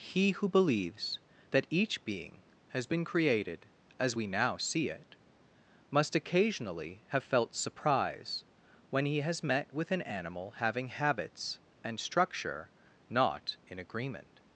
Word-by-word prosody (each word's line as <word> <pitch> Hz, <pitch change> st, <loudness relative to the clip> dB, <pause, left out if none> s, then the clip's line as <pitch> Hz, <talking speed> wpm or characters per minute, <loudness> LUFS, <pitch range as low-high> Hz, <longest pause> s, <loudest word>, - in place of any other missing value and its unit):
He 195 Hz, +2 st, +3 dB
who 200 Hz, +2 st, -1 dB
believes 135 Hz, -, +3 dB, 0.3 s
that 135 Hz, 0 st, +4 dB
each 200 Hz, +7 st, +2 dB
being 105 Hz, -3 st, -7 dB, 0.3 s
has 130 Hz, -2 st, -3 dB
been 165 Hz, +3 st, +1 dB
created 150 Hz, -, +1 dB, 0.3 s
as 130 Hz, -2 st, +2 dB
we 115 Hz, -2 st, -2 dB
now 95 Hz, 0 st, +2 dB
see -, -, +1 dB
it, -, -, -13 dB, 0.7 s
must 150 Hz, +3 st, +3 dB
occasionally 180 Hz, +7 st, +1 dB
have -, -, 0 dB
felt -, -, +2 dB
surprise -, -, 0 dB, 0.5 s
when 135 Hz, +1 st, +2 dB
he 145 Hz, 0 st, +1 dB
has 170 Hz, +3 st, -2 dB
met 135 Hz, -2 st, +1 dB
with 165 Hz, +5 st, -3 dB
an 185 Hz, -, +1 dB
animal 90 Hz, +2 st, -7 dB
having 125 Hz, +2 st, -1 dB
habits 145 Hz, +4 st, -1 dB, 0.2 s
and 110 Hz, 0 st, -6 dB
structure -, -, 0 dB, 0.4 s
not -, -, +2 dB
in 90 Hz, -, -12 dB
agreement. 115 Hz, +8 st, -8 dB
135 Hz, 135 wpm, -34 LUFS, 110-170 Hz, 0.7 s, that